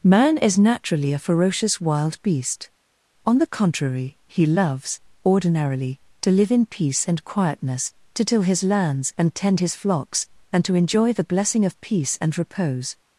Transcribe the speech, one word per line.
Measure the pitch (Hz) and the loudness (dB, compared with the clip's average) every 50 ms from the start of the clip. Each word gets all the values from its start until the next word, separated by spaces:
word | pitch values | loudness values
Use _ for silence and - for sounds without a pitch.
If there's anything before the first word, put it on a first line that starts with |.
| - | 6
Man | 185 190 208 262 302 320 302 | 6 6 6 6 4 2 2
is | - 214 185 | 2 2 4
naturally | 202 202 226 240 - - - 175 151 143 139 143 | 4 4 4 2 0 -4 -4 -4 -2 -2 -2 -4
a | 143 | -4
ferocious | - - 170 165 180 190 185 - 220 208 - - | -2 0 0 2 2 0 0 -2 -2 -2 -4 -2
wild | 170 160 151 147 151 156 156 - - | -2 -2 0 0 -2 -2 -4 -4 -4
beast. | 208 165 135 127 - - - - _ _ _ _ _ _ _ _ _ _ _ _ | -2 -2 -2 -4 -6 -8 -10 -12 _ _ _ _ _ _ _ _ _ _ _ _
On | 226 233 | 0 2
the | 269 320 | 2 0
contrary, | - - - 214 175 151 - 147 135 127 127 127 135 - _ _ | -2 -2 0 0 0 0 -2 -4 -4 -4 -4 -6 -8 -12 _ _
he | _ - - 165 | _ 0 2 2
loves, | 151 160 196 190 156 135 135 - - - - - - - _ _ | 2 4 2 0 0 -2 -6 -8 -10 -10 -10 -12 -20 -20 _ _
ordinarily, | 185 190 196 180 175 165 156 151 139 135 131 135 127 135 _ _ - _ _ | 2 2 2 2 0 0 0 0 -2 -2 -4 -4 -6 -8 _ _ -20 _ _
to | - 190 | 0 2
live | 185 190 208 190 | 2 2 2 2
in | 247 240 226 | 2 0 0
peace | - - - 170 139 135 - - | 0 -2 -2 -2 -2 0 -2 -2
and | - 175 160 _ | -2 -4 -4 _
quietness, | - - 208 190 160 143 _ - 131 127 131 - - _ - - _ _ | -6 -2 -2 0 0 -2 _ -6 -6 -4 -6 -6 -8 _ -16 -20 _ _
to | - 220 | -4 -2
till | - 240 220 | 0 0 0
his | 185 185 190 175 190 | 2 2 0 0 0
lands | 190 202 202 185 156 139 135 131 - - | 0 0 0 0 0 -2 -2 -4 -6 -2
and | - 170 165 - | 0 -2 -2 0
tend | - 196 202 196 | -2 0 0 2
his | 170 180 165 - | 2 0 -2 -4
flocks, | - - 196 185 143 - _ - - - _ - - - _ - | -4 -2 -2 -2 -2 -4 _ -8 -8 -8 _ -16 -20 -10 _ 0
and | 180 170 | 0 0
to | - 185 | 2 2
enjoy | 175 175 165 - 214 220 233 | 2 2 2 2 2 2 2
the | 233 - 170 | 0 -2 -2
blessing | - 180 185 202 - - 226 202 | -2 -2 -2 -2 0 0 0 0
of | 180 - _ | 0 -2 _
peace | - - 220 180 139 - - - | -8 -4 -2 -2 -2 -4 -6 -4
and | - 160 147 | -4 -4 -2
repose. | 175 165 _ - - 180 135 131 127 131 - - _ _ _ _ | -2 -6 _ -4 -4 -2 -2 -2 -4 -8 -10 -12 _ _ _ _